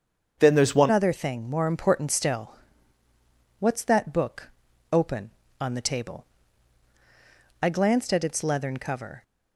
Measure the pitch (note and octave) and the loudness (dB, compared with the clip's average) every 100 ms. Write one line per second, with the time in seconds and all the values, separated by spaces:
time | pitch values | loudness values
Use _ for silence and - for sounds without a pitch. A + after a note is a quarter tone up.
0 | _ _ _ _ D3+ D3 C#3 C#3 C#3 G#3+ | _ _ _ _ 6 6 4 4 4 4
1 | F#3+ - D3 B2 A#2 D3+ D#3+ E3 - F#3 | 2 -2 -6 -8 -6 -4 -2 -2 0 0
2 | D3 - D#3 A#2+ G#2+ - _ _ _ _ | 0 -2 -2 -4 -10 -20 _ _ _ _
3 | _ _ _ _ _ _ G#3+ A#3 - A3 | _ _ _ _ _ _ -2 -2 0 0
4 | D#3+ E3 B2 - - _ _ _ _ E3 | 2 -4 -4 -8 -20 _ _ _ _ 0
5 | E3 A#2 G#2+ _ _ _ C3+ B2 - B2+ | 0 -6 -10 _ _ _ -6 -4 -4 -6
6 | A#2 - _ _ _ _ _ _ _ _ | -8 -14 _ _ _ _ _ _ _ _
7 | _ _ _ _ _ _ F3 F3 G3 B3 | _ _ _ _ _ _ -2 0 2 2
8 | - F3+ D#3+ - D#3 C#3+ C3+ C3 - B2+ | 0 -2 -2 -4 -2 -2 -4 -8 -8 -10
9 | A2+ C3 _ _ _ | -10 -18 _ _ _